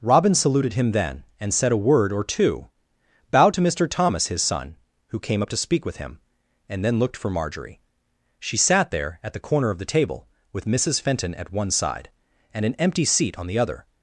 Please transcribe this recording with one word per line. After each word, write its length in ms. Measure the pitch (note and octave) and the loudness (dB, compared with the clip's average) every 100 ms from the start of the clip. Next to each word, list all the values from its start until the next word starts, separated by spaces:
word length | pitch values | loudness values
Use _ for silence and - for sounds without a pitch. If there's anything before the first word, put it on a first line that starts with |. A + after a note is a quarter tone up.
Robin 300 | A2 C#3 G3 | 6 4 6
saluted 400 | F3+ D3 C3+ C3 | 4 4 2 0
him 200 | G2+ A#2+ | 0 0
then, 300 | G#2 D#2+ C2+ - _ | 0 -2 -6 -16 _
and 140 | G#2 | -4
said 180 | - B2+ | 0 0
a 140 | A2+ | 2
word 260 | G#2+ D3 G2 | 4 4 4
or 120 | G2+ | -2
two; 460 | G#2 - F3+ C#2+ - _ _ _ _ _ _ | -4 0 0 0 -12 _ _ _ _ _ _
bowed 240 | - F3+ | 6 6
to 80 | F#3 | 6
Mister 260 | F3 E3 E3+ | 0 2 -2
Thomas, 420 | - F3+ F#2 - | 2 0 0 -2
his 140 | E2 | -2
son, 360 | - D#2 C2+ D#2+ _ _ _ | -2 -4 -6 -16 _ _ _
who 120 | A2 | -10
came 220 | - G#2 | -2 -2
up 80 | G2+ | 0
to 80 | A2+ | -4
speak 280 | - - | -2 -2
with 120 | - - | -2 -8
him; 240 | C2+ - _ _ _ _ - | -12 -12 _ _ _ _ -10
and 160 | G2 | -2
then 160 | G#2 A#2 | 0 2
looked 160 | B2+ - | 0 -2
for 120 | G#2 | -4
Marjorie. 520 | F2 D#2 D2+ A#1 - _ _ _ _ _ _ | -2 -4 -8 -14 -16 _ _ _ _ _ _
She 180 | - - | -6 -2
sat 360 | - F#3+ F3 | 2 2 2
there, 260 | D#2 D2 E2+ | -4 -4 -8
at 80 | A2 | -10
the 100 | G#2 | -10
corner 280 | - D3+ A#2+ | -2 0 0
of 80 | F2+ | -2
the 140 | G2 | -2
table, 360 | D#3 A#2 - - _ _ | 0 0 -4 -12 _ _
with 160 | G2 G#2+ | -6 -2
Missus 320 | B2 - - | 0 0 -2
Fenton 340 | - C3 F2 | -2 -2 -4
at 160 | E2+ F2 | -8 -6
one 220 | G2 G2+ | -4 -2
side, 380 | - D#2 A#1 - _ _ _ _ | -2 -2 -6 -14 _ _ _ _
and 100 | A2 | -2
an 120 | G#2+ - | -2 2
empty 280 | F3+ F3+ | 0 2
seat 320 | D3 - A#2 E2+ | 0 0 -2 -4
on 120 | F2 | -4
the 100 | G#2+ | -2
other. 280 | B2 C2+ _ _ | -2 -4 _ _